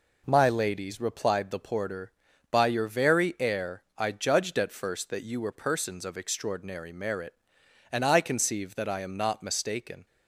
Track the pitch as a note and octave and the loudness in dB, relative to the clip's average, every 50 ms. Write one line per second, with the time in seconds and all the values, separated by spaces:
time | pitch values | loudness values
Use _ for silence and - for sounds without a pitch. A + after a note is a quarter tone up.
0 | _ _ _ _ _ - C3+ C#3+ C3+ B2+ A#2 A2+ A2 G#2 G2+ F#2+ G2 F#2+ G#2 - | _ _ _ _ _ 4 6 6 6 6 4 4 2 0 0 -2 -6 -8 -6 -4
1 | A#2 A2+ - - - A#2 G#2 G2+ G2+ F#2+ G#2 F#2+ - - A#2+ A2 G2+ F#2+ F#2+ F#2+ | -4 -4 -4 0 2 2 2 2 0 -2 -6 -8 -6 -4 -4 -4 -2 -4 -6 -10
2 | F#2 - _ _ _ _ _ _ _ _ - A#2 A#2+ A#2+ A#2+ A2+ A2 G#2+ G#2+ B2 | -10 -12 _ _ _ _ _ _ _ _ 4 4 4 4 2 0 -2 -2 0 2
3 | C3 D3 E3 E3+ F3 F3+ - - B2+ A#2 G#2 G2 F#2 F2 F2+ G2 _ _ _ - | 4 4 4 4 2 0 -2 0 0 0 0 0 -4 -6 -8 -12 _ _ _ -4
4 | A2 G#2+ G#2 G#2 - C3+ C#3 F3+ F#3+ F3+ - B2 G2+ F#2 - - - F#2+ F2+ - | -2 -2 -2 -2 2 4 4 4 4 2 0 -2 -2 -2 -4 -8 -6 -6 -6 -6
5 | - _ G2 G2 - A2 A#2+ A#2+ A2+ G#2 - - - C#3 D#3 D#3+ - - F#2 F#2 | -6 _ -8 -8 -6 -6 -6 -4 -4 -6 -6 -4 -2 -2 -2 0 -2 -6 -8 -8
6 | F#2 F#2+ F2 F#2 F#2+ - - - - A2 F#2+ F2+ F#2+ F#2+ F#2 F2 E2 E2+ E2+ F2+ | -8 -8 -8 -6 -4 -4 -4 -2 -2 -4 -4 -4 -8 -10 -10 -10 -10 -12 -10 -6
7 | F#2+ A2 G#2+ F#2 E2+ D#2 _ _ _ _ _ _ _ _ _ _ _ _ - A#2+ | -4 -4 -4 -4 -6 -10 _ _ _ _ _ _ _ _ _ _ _ _ -2 0
8 | B2+ C#3 D3+ E3+ E3+ - C3 A#2 - - A2+ G#2 G2 F#2 - - G#2+ G#2 G2 F#2+ | 2 4 4 4 4 2 -2 0 0 0 -2 -4 -6 -6 -6 -6 -4 -4 -4 -4
9 | F#2+ F#2 F#2+ G2 G#2+ A2 - - - G2 - - - G#2+ G#2+ A#2+ _ - F#2+ F#2+ | -6 -6 -4 -2 -2 -2 -2 -2 -6 -4 -4 -2 -2 -2 -4 -4 _ -10 -16 -16
10 | F#2 _ _ _ _ | -16 _ _ _ _